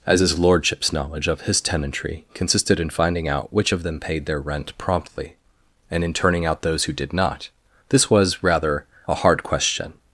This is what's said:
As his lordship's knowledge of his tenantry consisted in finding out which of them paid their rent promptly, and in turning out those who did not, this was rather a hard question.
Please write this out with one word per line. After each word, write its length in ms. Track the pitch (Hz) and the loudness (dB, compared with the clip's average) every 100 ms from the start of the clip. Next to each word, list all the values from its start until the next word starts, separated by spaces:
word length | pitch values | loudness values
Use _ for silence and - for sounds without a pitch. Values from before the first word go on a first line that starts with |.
As 160 | - 92 | 2 2
his 200 | 90 80 | 2 2
lordship's 520 | 87 90 - - - | 4 4 2 -4 -4
knowledge 360 | 76 71 76 78 | -4 -4 -4 -4
of 140 | 80 | -4
his 200 | - 101 | -2 -2
tenantry 640 | - 82 71 - - 78 _ | -2 -4 -4 -6 -8 -10 _
consisted 460 | - 90 101 - 92 | -6 -2 0 2 0
in 100 | 82 | 0
finding 400 | - 82 87 78 | 0 0 0 -2
out 240 | 71 - | -4 -2
which 200 | 101 101 | -2 0
of 120 | 92 | -2
them 160 | 85 76 | -4 -6
paid 260 | - 80 71 | -6 -6 -4
their 140 | 76 | -4
rent 320 | 71 73 71 - | -4 -6 -8 -8
promptly, 580 | - 87 - - - _ _ _ _ _ _ | -2 -2 -4 -10 -10 _ _ _ _ _ _
and 140 | 85 | -2
in 100 | 85 | -2
turning 320 | 80 92 85 82 | 2 2 2 0
out 160 | 78 | 0
those 240 | 82 80 - | -2 -2 -4
who 60 | |
did 200 | 71 71 | -4 -4
not, 380 | 85 95 - - _ _ _ _ | 0 0 -2 -14 _ _ _ _
this 200 | 135 - | 2 6
was 320 | 107 98 - | 6 6 2
rather 440 | 92 80 78 73 - _ - | 0 2 0 -2 -6 _ -4
a 80 | |
hard 280 | 82 95 82 | 2 4 4
question. 520 | - 78 - - - - _ | 0 -2 -2 -4 -8 -12 _